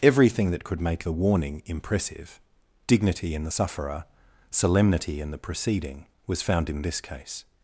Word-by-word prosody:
Everything 130 -8 +7
that 85 - -3
could - - -5
make 85 -1 -2
the 85 - -3
warning 80 -4 +1
impressive, 80 -3 -4 0.5
dignity 95 -7 +3
in 75 0 -5
the 80 - -6
sufferer, 75 0 -3 0.5
solemnity 90 -5 +3
in 75 0 -7
the 75 - -9
proceeding, 90 -11 -4 0.2
was - - -1
found 85 -2 +1
in 75 -1 -4
this - - -2
case. - - -10
85 Hz, 155 wpm, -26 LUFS, 75-100 Hz, 0.5 s, Everything